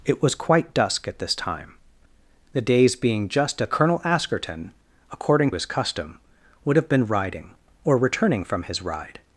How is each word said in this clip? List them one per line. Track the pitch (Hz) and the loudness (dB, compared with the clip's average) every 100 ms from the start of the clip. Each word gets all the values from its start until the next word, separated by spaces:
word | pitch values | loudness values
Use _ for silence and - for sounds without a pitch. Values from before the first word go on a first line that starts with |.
It | - 131 | -2 2
was | 143 | 0
quite | - - 165 - | 0 2 2 2
dusk | - 101 - - | 0 0 0 -8
at | - | -10
this | 90 | -6
time, | - - 80 67 - _ _ _ _ _ _ _ | -4 -4 -8 -12 -20 _ _ _ _ _ _ _
the | 135 | -4
days | 113 123 127 | 2 6 6
being | - 120 110 98 | 4 -2 -2 -2
just | 143 143 - | 0 -2 -2
at | 117 | -4
Colonel | - 156 170 | 2 2 2
Askerton, | 170 170 - 98 - 82 87 _ _ _ _ | 0 -2 0 -6 -6 -10 -12 _ _ _ _
according | - - 147 139 | -6 2 4 2
his | 87 - | 0 -4
custom, | - 120 - 76 - _ _ _ _ - | -4 -4 -6 -10 -14 _ _ _ _ 0
would | 151 | 0
have | 156 | 4
been | 135 110 | 2 2
riding, | 104 95 85 85 - _ _ 160 | 0 -2 -8 -16 -20 _ _ 0
or | 131 | 2
returning | 127 - 220 117 | 2 2 2 2
from | 87 95 | -2 -6
his | 85 87 | -4 -8
ride. | 90 78 76 - _ | -6 -8 -10 -18 _